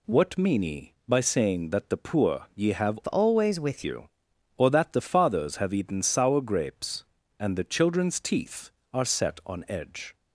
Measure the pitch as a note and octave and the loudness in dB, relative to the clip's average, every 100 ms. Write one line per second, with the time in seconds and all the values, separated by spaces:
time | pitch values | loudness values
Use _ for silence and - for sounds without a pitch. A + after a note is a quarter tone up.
0 | - B2 F3+ - F#3 A#2+ E2+ C#2+ - _ | 2 2 2 0 2 2 -2 -6 -14 _
1 | - B2 B2+ C3 G#2 F2+ E2 G2 - F#2 | 0 0 2 2 2 0 -2 -4 -2 -6
2 | - E3 G2 C#2 - - G#2 F#2+ G#2+ A2 | -2 2 2 0 -10 -2 -2 0 -2 -2
3 | - - A3 A3+ G#3+ F3+ D3 - D2+ A#1 | -4 0 2 2 0 -2 -6 -6 -8 -8
4 | - _ _ _ _ - B2+ D3 E3 B2+ | -12 _ _ _ _ 2 4 4 2 -2
5 | - F3+ E3+ F2+ D2 - G2 G2 F#2+ F#2+ | 2 4 4 2 -4 -4 -2 -2 -2 -2
6 | F2+ - B2+ C#3+ A#2+ F#2+ C#2 _ - - | 0 2 2 0 0 -2 -2 _ -10 -10
7 | _ _ _ _ G#2 F#2 F2+ - E3 F3 | _ _ _ _ -4 -2 -4 2 2 2
8 | F3+ - - D#3+ - - - _ _ B2+ | -2 -2 -2 -2 -2 -12 -16 _ _ -4
9 | B2 - F2 - - F2 - F#2+ C#2+ - | -2 0 -2 -4 -10 -10 -8 -8 -8 -14
10 | - _ _ | -16 _ _